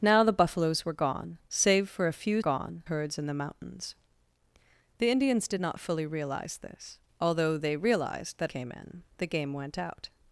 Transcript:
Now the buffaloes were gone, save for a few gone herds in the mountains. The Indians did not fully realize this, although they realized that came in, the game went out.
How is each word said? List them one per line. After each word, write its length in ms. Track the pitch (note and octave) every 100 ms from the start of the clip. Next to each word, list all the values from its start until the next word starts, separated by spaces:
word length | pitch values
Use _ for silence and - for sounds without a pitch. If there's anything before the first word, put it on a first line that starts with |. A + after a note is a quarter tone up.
Now 220 | G#3 G#3+
the 100 | A3
buffaloes 500 | G3 F3 - D#3+ D#3+
were 100 | -
gone, 440 | D#3 C#3+ - E3+ E3+ _
save 400 | - G3+ G3 G3
for 200 | - E3+
a 60 |
few 280 | D#3 G#3+ G#3+
gone 440 | G3 C3+ - E3+
herds 340 | E3 D#3 D3+ D3+
in 80 | D3
the 80 |
mountains. 640 | C#3+ C#3+ - - F#3 - - _ _ _ _ _ _ _ _ _ _
The 120 | A#3
Indians 380 | B3+ C4+ A#3+ -
did 120 | F#3+
not 220 | F3 -
fully 240 | - D#3+
realize 540 | D#3 D#3 C#3+ C3+ - -
this, 380 | G1+ - - - _ _
although 380 | E3+ E3 D#3+ D#3
they 200 | D3+ D3+
realized 640 | G#3+ G#3+ C3+ - - -
that 120 |
came 260 | E3 C3 B2
in, 320 | - - F3 - -
the 100 | F3
game 260 | D#3+ C#3+
went 260 | C#3 C#3 F3+
out. 300 | E3+ - - _ _